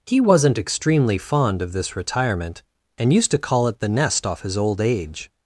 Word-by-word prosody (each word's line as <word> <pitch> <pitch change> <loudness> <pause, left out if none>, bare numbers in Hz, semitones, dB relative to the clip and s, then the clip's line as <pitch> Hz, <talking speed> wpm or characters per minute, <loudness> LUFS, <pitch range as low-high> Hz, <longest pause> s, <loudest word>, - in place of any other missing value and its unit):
He 260 +1 +2
wasn't 150 - +5
extremely 125 - +1
fond 100 -2 -1
of 90 -1 -6
this 95 -1 -5
retirement, 90 -4 -3 0.4
and 120 +3 +1
used 225 +3 +4
to 145 - +3
call 125 -4 0
it 115 - -5
the 105 - -3
nest 105 - +1
off - - -5
his 100 0 -6
old 105 0 -1
age. 105 -9 -3
110 Hz, 200 wpm, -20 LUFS, 95-140 Hz, 0.4 s, wasn't